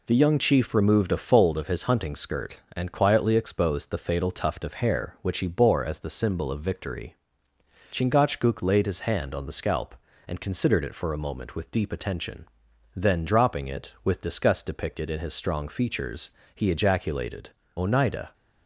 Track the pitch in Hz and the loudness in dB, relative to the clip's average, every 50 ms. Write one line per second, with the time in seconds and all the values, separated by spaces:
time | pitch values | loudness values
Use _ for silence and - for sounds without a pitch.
0 | _ - 117 123 143 151 156 139 - - 143 131 120 - - 110 101 104 107 107 | _ 2 4 4 4 4 4 2 2 4 4 4 4 2 2 2 4 6 4 4
1 | 98 87 87 - - - 127 117 98 82 76 78 73 - 90 85 - - 123 113 | 4 2 -2 -4 2 4 6 6 6 4 2 -2 -2 -2 -4 -2 0 0 0 0
2 | - 76 73 - - - 76 69 58 - - - _ _ - 90 90 92 - - | 0 -6 -6 -6 -6 -4 -4 -6 -4 -8 -12 -18 _ _ -8 -6 -6 -6 0 2
3 | 98 98 107 110 - 110 110 113 110 - - - 87 82 73 71 - _ - - | 4 4 4 4 4 4 2 2 0 -2 -2 0 0 2 0 -2 -4 _ -6 -6
4 | - - 85 87 85 92 - - - 80 - - - 76 - - 120 117 87 62 | -2 -2 0 0 0 -2 -2 -2 -2 -2 -2 -2 -8 -8 -4 -2 0 0 0 0
5 | - - - _ - 92 87 - 95 87 85 - 120 113 90 71 62 69 78 - | -4 -6 -12 _ -6 -4 -2 -2 -4 -4 2 4 4 6 6 4 0 -4 -6 -6
6 | - 80 - - - 107 95 82 78 67 71 73 76 92 87 _ - 67 60 - | -6 -6 -4 -2 0 0 0 -2 -2 -4 -4 -4 -4 -4 -4 _ -6 -8 -8 -8
7 | 57 - _ _ _ _ _ _ _ _ _ _ _ _ _ _ _ _ - - | -10 -12 _ _ _ _ _ _ _ _ _ _ _ _ _ _ _ _ -4 -2
8 | 127 127 135 143 143 139 - - - 117 110 - 90 92 101 104 98 101 90 - | -2 2 4 4 4 4 0 2 2 0 2 2 0 4 4 4 2 2 -2 -2
9 | - - 110 87 69 67 67 71 69 69 71 - - 104 90 65 - - - - | -2 -2 -2 -2 -2 -4 -6 -8 -6 -4 -6 -2 0 0 -2 -2 -2 -8 -14 -20
10 | _ _ _ _ _ - 90 - - 101 92 - - 156 113 82 71 67 - - | _ _ _ _ _ -10 -8 -6 -4 -4 -2 0 4 4 4 4 2 -2 -6 -6
11 | - 82 76 76 76 71 67 64 64 - - - - _ - 117 104 - - - | -4 -4 -4 -2 -4 -6 -6 -6 -10 -10 -8 -10 -10 _ -2 -2 -2 -2 -4 -6
12 | - 104 92 85 - - - - - _ _ _ _ _ _ _ _ _ _ 95 | -4 -4 -4 -4 -6 -8 -10 -14 -18 _ _ _ _ _ _ _ _ _ _ 0
13 | 90 104 90 85 82 80 104 110 123 123 - 73 69 67 67 67 - - - _ | 2 2 2 2 0 2 4 4 4 2 0 -4 -6 -6 -8 -8 -10 -14 -20 _
14 | _ 95 92 - - 85 - - - 117 95 - - - 82 - - 78 - - | _ 0 0 0 -2 -6 -4 2 2 2 2 2 -2 -6 -6 -4 -6 -6 -6 -6
15 | 78 78 80 78 80 76 - - - 92 82 76 73 71 - - 123 117 - - | -6 -6 -4 -6 -4 -4 -4 -4 -2 -2 -2 -2 -4 -6 -4 -4 -2 -2 -2 -6
16 | 67 60 58 - - - _ _ _ _ _ - 110 95 85 73 104 98 95 90 | -6 -6 -6 -6 -6 -8 _ _ _ _ _ -2 0 0 2 2 4 2 2 2
17 | - 85 73 67 60 60 - 50 - - _ _ _ _ _ 85 90 98 117 135 | 0 -4 -4 -4 -4 -6 -8 -12 -16 -18 _ _ _ _ _ -4 -2 0 2 2
18 | 139 107 - - - - _ _ _ _ _ _ _ | 2 0 -2 -6 -10 -12 _ _ _ _ _ _ _